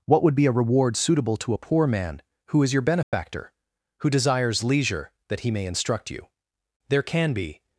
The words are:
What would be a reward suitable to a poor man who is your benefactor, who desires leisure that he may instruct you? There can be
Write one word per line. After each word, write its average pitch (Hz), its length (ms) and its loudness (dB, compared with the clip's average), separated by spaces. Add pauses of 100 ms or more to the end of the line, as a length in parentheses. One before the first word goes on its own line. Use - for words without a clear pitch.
What 143 180 4
would 151 120 4
be 143 100 4
a 135 60 4
reward 120 460 2
suitable 123 400 0
to - 160 -4
a 104 60 0
poor 160 280 0
man 92 360 -2 (260)
who 147 160 2
is 131 100 0
your 139 80 0
benefactor, 123 680 -4 (460)
who 151 120 -2
desires 127 540 0
leisure 120 480 -2 (160)
that 104 140 -6
he 117 100 -2
may 101 140 -2
instruct - 440 -4
you? - 180 -14 (600)
There 139 160 0
can 165 300 -2
be 87 280 -8 (160)